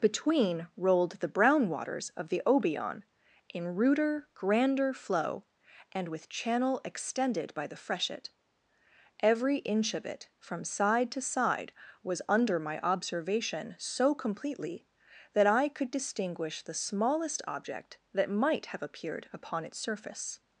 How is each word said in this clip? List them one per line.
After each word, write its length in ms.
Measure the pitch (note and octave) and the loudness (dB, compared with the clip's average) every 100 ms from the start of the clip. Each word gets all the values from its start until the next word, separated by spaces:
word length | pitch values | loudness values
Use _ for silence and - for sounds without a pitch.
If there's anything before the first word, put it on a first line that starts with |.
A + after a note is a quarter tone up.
Between 640 | G#3+ - D4 D#4+ G3+ E3+ E3+ | 4 2 2 4 4 0 -6
rolled 360 | - F#3 F3+ F3 | 0 4 6 4
the 160 | - E3 | 0 -2
brown 420 | F#3 A#3 D4+ G#3 | 6 6 6 2
waters 400 | C#3 - - - - | -2 -4 -6 -6 -8
of 120 | D#3 | -4
the 120 | F3 | 0
Obion, 600 | - C4+ F#3 D3 G#2 - - _ _ _ _ | 4 4 4 -2 -4 -8 -16 _ _ _ _
in 220 | F3+ F3 | -6 -4
ruder, 540 | F3+ B3+ C#4+ D4+ D4+ - | 2 2 4 0 -2 -8
grander 600 | - G3 A3 C4 C4+ C4+ | -4 0 2 2 2 -2
flow, 520 | B3+ - F3+ D3+ - _ _ _ - - | -4 -2 0 0 -6 _ _ _ -20 -10
and 180 | F#3+ F3 | -6 -6
with 180 | D#3+ - | -8 -10
channel 540 | - A#3 A#3+ C4 B3+ | -6 -2 0 2 0
extended 720 | - - - - C4 F3+ D3 | -4 -8 -6 0 0 0 -4
by 140 | - D3 | -6 -8
the 80 | |
freshet. 560 | - - F3+ - - - _ _ _ _ _ _ _ _ - | -10 -6 -4 -4 -6 -14 _ _ _ _ _ _ _ _ 2
Every 400 | G#3 A3+ C4 C#4+ | 4 4 2 0
inch 340 | - G#3+ A3 | 2 2 2
of 120 | E3 | -2
it, 240 | - - - _ | -6 -12 -16 _
from 240 | - E3+ | -10 -8
side 480 | D#3+ - G3+ A#3 B3 | -6 0 2 2 0
to 100 | C4+ | -4
side, 500 | - C#4 A3+ C#3+ F2+ - - - | -4 0 0 0 -4 -16 -20 -12
was 220 | F3+ F3 - | -6 -4 2
under 300 | G#3 A#3+ E3+ | 4 4 0
my 220 | D3+ D#3 | -2 -2
observation 920 | F3 F#3 - F3 E3 A3 A3+ D#3 - F3+ | 0 0 -2 -6 -2 -2 -2 -6 -8 -10
so 380 | - - C4 | -10 2 2
completely, 720 | D4 A3+ G3+ C#4+ - D#3 - _ _ _ - - | 2 -2 -4 -6 -6 -6 -8 _ _ _ -20 -2
that 140 | G#3 G3+ | 4 6
I 220 | A3+ C#4+ | 6 2
could 220 | C#4+ B3+ | -2 -2
distinguish 720 | C#4 - - F#3 F3 D#3 - | -2 -4 -4 -4 -4 -6 -8
the 100 | - | -8
smallest 680 | E3 - G3+ A#3 D#4 D#4+ - | -8 -4 0 2 2 -2 -6
object 540 | - D3 - B2+ - - _ | -6 -8 -6 -10 -12 -20 _
that 180 | G3 F3+ | -2 0
might 380 | G3+ C#4 D#4 - | 2 2 0 -4
have 140 | - | -8
appeared 480 | C#3+ - E3 D#3+ - | -8 -8 -8 -8 -10
upon 320 | - - E3 | -16 -6 -6
its 140 | D#3+ - | -6 -8
surface. 640 | - G#3+ - G3+ - - _ _ | -6 -6 -8 -10 -10 -12 _ _